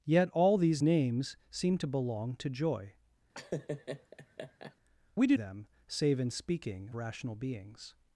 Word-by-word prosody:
Yet 175 +4 +5
all 185 +6 +6
these 165 -5 +3
names 135 -5 +3 0.2
seem 185 0 +1
to 165 - -3
belong 125 -3 -3
to 145 - -5
joy; 130 -8 -3 2.2
we 255 +5 +6
do 280 0 +7
them 105 - 0 0.2
save 145 -3 +2
in 125 -1 -1
speaking 115 - -5
rational 115 0 -7
beings. 110 -3 -9
135 Hz, 125 wpm, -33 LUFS, 115-165 Hz, 2.2 s, do